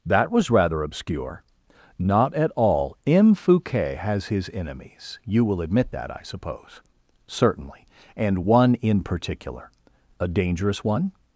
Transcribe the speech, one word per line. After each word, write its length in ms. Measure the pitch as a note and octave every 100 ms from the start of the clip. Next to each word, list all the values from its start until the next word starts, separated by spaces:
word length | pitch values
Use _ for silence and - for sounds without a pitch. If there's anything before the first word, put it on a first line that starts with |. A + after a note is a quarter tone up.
"That 260 | E2 F#2+ C#3
was 180 | A#3+ F3+
rather 320 | A2 F2+ D#2
obscure." 600 | D2+ - - D2+ B1+ E2+ _ _ _ _ _ -
"Not 340 | F#2+ G2+ C3
at 180 | D#3 D#3
all: 420 | - A2 D2+ C#2 -
M. 300 | - F3 G#3+
Fouquet 600 | G3+ - F3+ - A#2+ D2
has 320 | C#2 G2 G2+ -
his 220 | G2+ F#2
enemies 680 | G2 D#2+ C2 - _ - -
you 200 | - A2
will 160 | A2+ F#2
admit 320 | D#2+ G#2+ B2
that, 200 | C2 A#1+
I 100 | -
suppose." 580 | - - - B1+ - - _ _ _ _ _
"Certainly." 600 | - A#2 - C#2 - _ _ _
"And 320 | - G#2+ F#2
one 300 | F#2 A#2 B2+
in 280 | A#2+ A2 G#2
particular." 680 | F2 F2 - - C#2 A#1+ - _ _ _ _ _
"A 80 | F#2
dangerous 580 | F2 F2+ E2+ G2+ G2+
one?" 280 | G#2+ A2 F#3+ _ _